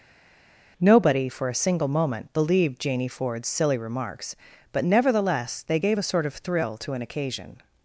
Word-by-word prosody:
Nobody 160 - +6
for 130 0 -5
a 125 - -5
single 170 -1 +1
moment 140 -6 -2
believed 155 -3 +2
Janey 125 -3 -2
Ford's 120 -2 -5
silly 145 -5 +2
remarks, 115 0 -7 0.4
but - - -1
nevertheless 195 - +2
they 160 0 +1
gave 205 +6 +1
a 205 - -2
sort 170 -4 0
of 140 - -7
thrill 165 - -3
to 125 +5 -7
an 125 -2 -5
occasion. 120 -5 -7
145 Hz, 160 wpm, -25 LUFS, 125-175 Hz, 0.4 s, Nobody